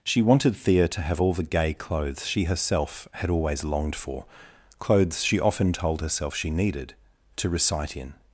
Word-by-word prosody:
She 120 - +3
wanted 130 +1 +5
Thea 90 -3 +4
to 90 +2 -5
have 85 +2 -2
all 95 0 +3
the 90 - -3
gay 80 0 0
clothes 75 -4 -5
she - - 0
herself - - -2
had 95 - -5
always 80 -4 -1
longed 75 0 -3
for; - - -9 0.5
clothes 95 -6 +2
she - - +3
often 95 -3 +2
told 80 -3 -2
herself 80 +1 -2
she - - -3
needed 80 -6 -2 0.4
"to - - -1
recite 75 -2 0
in." 65 +1 -12
80 Hz, 180 wpm, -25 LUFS, 75-95 Hz, 0.5 s, wanted